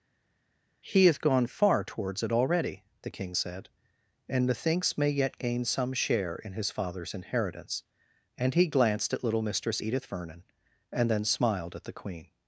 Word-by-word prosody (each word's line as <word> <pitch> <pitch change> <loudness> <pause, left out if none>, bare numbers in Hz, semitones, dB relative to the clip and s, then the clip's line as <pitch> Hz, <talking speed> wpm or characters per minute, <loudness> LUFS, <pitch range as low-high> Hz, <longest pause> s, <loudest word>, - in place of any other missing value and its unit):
"He 190 -3 +6
hath 165 -5 +5
gone 130 -5 +4
far 205 - +3
towards 95 -2 -5
it - - -2
already," 130 +9 +1 0.2
the - - -5
king 90 -2 -7
said, 90 +1 -3 0.6
"and 130 -1 +1
methinks 160 +9 +1
may 145 0 +3
yet 140 -2 0
gain 120 0 -2
some 125 +2 0
share 100 -8 0
in 100 -3 -11
his 105 -1 -2
father's 90 0 -5
inheritance," 100 0 -3 0.5
and 130 +3 0
he 180 +1 +7
glanced 125 -9 +2
at - - -1
little 110 -2 0
Mistress 110 +1 -1
Edith 130 +5 -2
Vernon 85 0 -9 0.4
and 120 -1 +1
then 105 -1 +1
smiled 105 -6 +1
at - - -10
the - - -8
queen. 85 -5 -10
115 Hz, 170 wpm, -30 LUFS, 95-130 Hz, 0.6 s, he